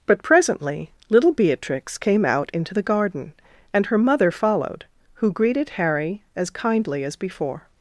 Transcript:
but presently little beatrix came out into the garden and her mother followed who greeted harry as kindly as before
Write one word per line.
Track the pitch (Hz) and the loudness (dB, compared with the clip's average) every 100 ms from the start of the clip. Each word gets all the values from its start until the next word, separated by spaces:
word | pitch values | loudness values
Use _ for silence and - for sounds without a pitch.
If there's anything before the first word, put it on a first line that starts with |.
| - | 0
but | 196 | -2
presently | - 330 349 - 143 151 160 _ _ | 4 4 4 -4 -6 -8 -12 _ _
little | 220 339 | 4 4
beatrix | 302 185 127 - 135 - - | 4 2 2 -2 -6 -6 -4
came | 214 208 | 0 2
out | 156 131 - | 2 0 -2
into | 165 160 | -6 -4
the | 202 | -4
garden | 190 208 208 147 151 _ _ _ _ | -2 -2 -2 -4 -12 _ _ _ _
and | 202 202 | -2 0
her | 214 | 2
mother | 247 277 175 | 2 4 2
followed | - 214 202 - - - _ _ | 2 0 0 -2 -10 -16 _ _
who | - 214 | -2 -2
greeted | 180 226 254 294 | 2 0 0 -4
harry | - 165 151 156 202 _ | -2 0 0 -2 -8 _
as | - 180 | -8 -8
kindly | - 233 220 214 143 | -4 0 0 0 -4
as | 139 - | -6 -6
before | 190 - 147 139 _ _ | -8 -4 -6 -6 _ _